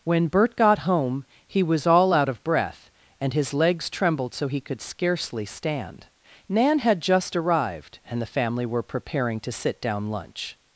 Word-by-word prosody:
When 170 0 +2
Bert 210 +9 +3
got 210 -2 +6
home 140 -7 0 0.2
he 195 - +1
was 165 -5 +1
all 175 +2 +7
out 140 -4 +4
of 125 -5 -7
breath, - - -1 0.3
and 135 -1 -2
his 145 -1 0
legs 165 +3 +2
trembled 155 -10 -1
so 145 - -3
he 140 +1 -4
could 130 -4 -8
scarcely 175 - -3
stand. 140 +6 -6 0.4
Nan 260 +10 +4
had 225 - +2
just 185 +1 +2
arrived 155 - -1
and 120 0 -5
the - - -3
family 120 +1 -2
were 120 0 -2
preparing 125 -3 -3
to 125 - -7
sit - - -4
down 105 -3 -3
lunch. 105 -2 -8
150 Hz, 180 wpm, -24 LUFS, 120-175 Hz, 0.4 s, all